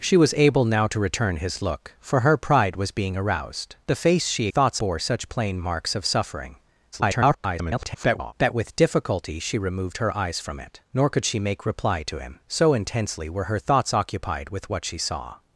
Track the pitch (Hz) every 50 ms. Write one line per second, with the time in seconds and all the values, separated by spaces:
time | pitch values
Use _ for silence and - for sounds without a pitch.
0 | - - 196 175 156 127 - 143 147 147 123 139 123 113 110 107 110 107 - 110
1 | 104 92 - - 120 98 87 76 92 90 - - 101 90 76 - _ - _ _
2 | - - - 131 110 147 156 139 - - 147 131 107 95 85 90 98 95 - 113
3 | 101 95 92 95 98 104 92 76 67 - - - - _ - _ _ - 147 -
4 | - 165 180 170 - - - - 117 98 - 147 139 123 - - 110 - 85 80
5 | - - 127 110 - - - 127 110 101 95 90 85 90 85 80 - - - 104
6 | - - - 117 101 - - 76 64 58 - _ _ _ _ _ _ _ - -
7 | 117 104 92 127 117 117 120 _ - 98 90 82 87 80 80 - - - - -
8 | - 127 110 98 - - - _ 139 120 110 117 107 - - - 165 156 - 160
9 | - - 107 87 - - 78 82 - - - 110 95 92 90 92 92 90 - -
10 | 113 104 - 101 98 87 82 - - - 73 67 64 - - - _ _ - 131
11 | 139 143 - 135 - - - 107 101 101 101 - - 110 104 - - 113 92 82
12 | 76 - 80 71 64 64 69 _ _ _ - - 165 160 143 113 95 - - 120
13 | 107 - - - 80 78 85 98 92 92 110 - - - 143 131 113 - - 107
14 | 95 - - 95 - 98 82 71 69 69 95 95 - - 101 85 - - 85 82
15 | - - 85 71 60 60 53 - _ _ _